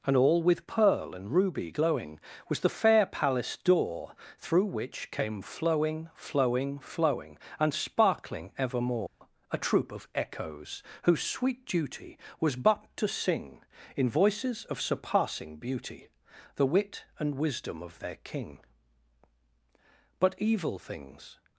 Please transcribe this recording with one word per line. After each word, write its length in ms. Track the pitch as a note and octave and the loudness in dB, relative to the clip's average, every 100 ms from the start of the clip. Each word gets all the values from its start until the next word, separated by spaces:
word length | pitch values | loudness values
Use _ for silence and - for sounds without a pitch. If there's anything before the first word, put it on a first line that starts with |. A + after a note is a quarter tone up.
And 140 | - C3+ | 4 4
all 240 | C3+ E3+ | 4 4
with 240 | E3 E3+ | 2 2
pearl 480 | - - G#3+ A#2+ D#2 | -2 4 4 4 -4
and 180 | F#2 G2 | -8 0
ruby 400 | D#3 G3 C3 E2+ | 2 2 -2 -4
glowing 480 | E2 E3 C#3 D#2 D#2 - - - | 0 0 0 -4 -12 -18 -20 -6
Was 120 | D3 | 0
the 80 | F3+ | 0
fair 360 | - A3 A3 | 2 6 6
palace 520 | G3 - C#3+ C3 - - | 4 0 0 0 -2 -2
door, 580 | - F3+ G2 E2+ D2+ - - - | 4 4 2 -4 -10 -14 -20 -18
Through 280 | - E3+ | 0 2
which 460 | G#3 A#2 B2+ - - | 2 -4 -6 -8 -8
came 300 | - G#2+ G#2 | -4 -4 -4
flowing, 680 | - - E3 D#3+ D#3 D#3 D#3+ | -8 -4 -2 0 0 -2 -10
flowing, 680 | - - D3 B2+ B2 C#3 C#3+ | -14 -2 2 2 2 -2 -6
flowing, 580 | - - D3+ F#2+ D2+ D2+ - - | -10 0 2 0 -6 -18 -18 0
And 140 | D#3 | 0
sparkling 800 | - - - G#3+ - - F2 E2+ - | 0 -4 4 4 4 -6 -8 -6 -4
evermore, 680 | B2+ B2 B2 A#2+ G2+ _ - _ _ | -2 0 -2 -2 -6 _ -20 _ _
A 60 | E3 | -6
troop 340 | - G3+ B2+ | 2 0 0
of 160 | G#2+ - | -10 -6
Echoes, 680 | C#3+ - - F2 D2+ D2+ - - - | -6 -4 -6 -8 -8 -12 -14 -16 0
whose 180 | - D#3+ | 2 2
sweet 440 | - - C4 B3+ | 0 -2 -2 -2
duty 520 | - F3 C#3+ - F2+ - - - | -4 -2 -2 -8 -14 -16 -20 -2
Was 160 | D#3+ | -2
but 400 | B2+ D#3+ G#3 - - | 4 2 2 -4 -4
to 100 | G#3 | -4
sing, 560 | - - D3 C#2+ - _ - - | -2 -2 -2 -4 -16 _ -20 -8
In 140 | - B2+ | 0 2
voices 560 | B2+ G3+ G3+ B3+ A3+ | 4 4 2 -6 -6
of 160 | - - | -6 -6
surpassing 760 | - - - G3+ D3 - D#2 D#2 | -2 -4 2 0 2 -6 -10 -8
beauty, 520 | B2 C3 - - - _ _ - - - | -6 -6 -6 -14 -18 _ _ -20 -18 0
The 100 | C3+ | 2
wit 400 | F3 - - - - | 2 0 -12 -18 -4
and 180 | D3+ C3+ | -4 0
wisdom 460 | D#3 B2+ - E2 | -2 -2 -8 -8
of 180 | F2 - | -10 -10
their 160 | F#2 - | -10 -10
king. 440 | - D3 F#2 C#2+ _ _ _ _ _ _ _ _ _ _ _ _ _ _ _ _ | -10 -8 -8 -14 _ _ _ _ _ _ _ _ _ _ _ _ _ _ _ _
But 160 | F#3+ - | 0 2
evil 400 | G#3+ A3 D#3 F#2+ | 0 0 -2 -6
things 640 | - F2 C#2 C#2+ - - _ | -10 -10 -10 -16 -20 -20 _